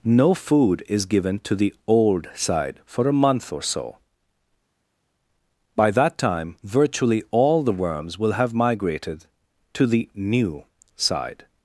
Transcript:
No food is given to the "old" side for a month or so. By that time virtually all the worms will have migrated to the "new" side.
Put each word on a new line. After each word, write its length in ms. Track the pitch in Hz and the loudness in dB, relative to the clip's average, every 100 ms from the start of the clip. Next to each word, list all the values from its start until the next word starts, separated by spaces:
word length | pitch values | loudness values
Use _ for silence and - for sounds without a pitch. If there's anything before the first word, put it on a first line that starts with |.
No 300 | 113 120 143 | 4 4 4
food 500 | 190 - 151 117 87 - | 2 2 4 4 0 -2
is 180 | 104 | -4
given 340 | 95 104 92 101 | 0 0 0 -6
to 140 | - | -4
the 200 | 98 101 - | -2 -2 -4
"old" 420 | - 113 110 92 - | 0 2 4 0 -4
side 460 | - - 82 69 - | -8 -4 -2 -4 -10
for 220 | _ - 131 | _ -2 0
a 60 | |
month 400 | 143 139 131 - | 2 2 0 -6
or 80 | 73 | -8
so. 380 | - - 60 - _ _ _ _ _ _ _ _ _ _ _ _ _ _ _ _ _ - | -6 -6 -8 -14 _ _ _ _ _ _ _ _ _ _ _ _ _ _ _ _ _ 0
By 160 | 107 | 2
that 260 | 104 156 - | 4 0 0
time 380 | 123 85 82 82 | -4 -2 -8 -12
virtually 580 | 101 120 147 - 123 110 - | -2 0 0 0 0 0 0
all 320 | 113 139 160 | 0 2 2
the 160 | 131 92 | 0 -2
worms 400 | 90 76 82 90 | -4 -4 -10 -4
will 140 | 110 | -2
have 200 | 104 123 | 0 -2
migrated 760 | 117 120 113 95 76 - 80 _ _ _ _ _ | 0 0 0 -4 -4 -8 -12 _ _ _ _ _
to 120 | - 127 | -2 2
the 220 | 117 - | 2 -2
"new" 520 | 101 98 120 104 73 - _ _ - | -8 -2 0 0 -4 -16 _ _ -6
side. 480 | - 76 62 - _ _ | -4 -4 -6 -12 _ _